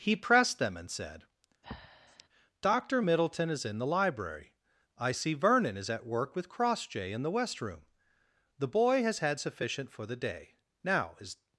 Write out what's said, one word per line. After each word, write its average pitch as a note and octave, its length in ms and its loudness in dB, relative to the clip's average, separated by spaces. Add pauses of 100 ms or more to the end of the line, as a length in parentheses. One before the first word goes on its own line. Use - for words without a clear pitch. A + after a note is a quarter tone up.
He G#3+ 140 2
pressed A#3 420 4
them G2 200 -2
and E2+ 120 -12
said: D#2 360 -10 (1400)
"Doctor A#3+ 400 2
Middleton E3 520 2
is D3 120 -4
in G#2 140 -4
the C3 160 -2
library. A2 640 -2 (420)
I B2 160 0
see D#3+ 220 -2
Vernon F3 420 4
is G2 140 -6
at G2+ 160 -4
work A#2 280 -2
with F3+ 140 -6
Crossjay A#2+ 640 -2
in A2+ 80 -4
the E3 160 -2
West - 240 -4
room E2+ 240 -8 (720)
the C3+ 180 -4
boy B3 280 4
has A3+ 160 0
had D3 200 0
sufficient C3 540 -4
for A2 160 -10
the A#2+ 100 -6
day. G2+ 380 -6 (300)
Now, B2+ 360 0
is F#2+ 180 -14 (220)